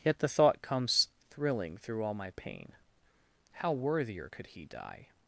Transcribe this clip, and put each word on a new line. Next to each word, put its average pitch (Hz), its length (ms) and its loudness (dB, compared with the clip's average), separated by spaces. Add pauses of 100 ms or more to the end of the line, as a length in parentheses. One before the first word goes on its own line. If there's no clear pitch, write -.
Yet 156 160 2
the 147 80 2
thought - 340 6
comes 127 460 2 (220)
thrilling 117 480 -2
through 110 260 -4
all 107 100 -2
my 98 180 -6
pain: - 420 -12 (760)
how 175 200 -2
worthier 127 600 -2
could - 160 -12
he 82 180 -14
die? 50 440 -12 (200)